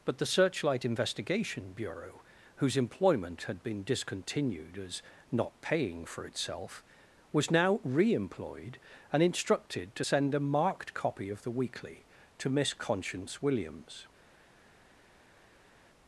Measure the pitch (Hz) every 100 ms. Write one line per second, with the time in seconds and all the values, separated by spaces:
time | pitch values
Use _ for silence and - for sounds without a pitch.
0 | - 135 143 - 185 - 156 127 123 117
1 | 110 - 104 202 - - 95 95 101 85
2 | 87 - - - - - 139 131 117 -
3 | 190 135 87 85 - 95 120 104 95 95
4 | - 98 - 147 139 85 80 98 92 -
5 | - - - 120 92 - - 160 110 85
6 | 80 - - - - 82 98 - - -
7 | - - - 156 139 165 185 196 131 135
8 | 220 156 95 - 82 73 92 131 - -
9 | - 143 175 160 - 208 - 107 90 -
10 | 131 147 139 143 143 143 180 156 - -
11 | 135 - 98 104 127 120 123 - 76 82
12 | - - - - 139 139 139 - - 101
13 | - 92 98 - 143 123 80 78 - -
14 | - - - - - - - - - -
15 | - - - - - - - - - _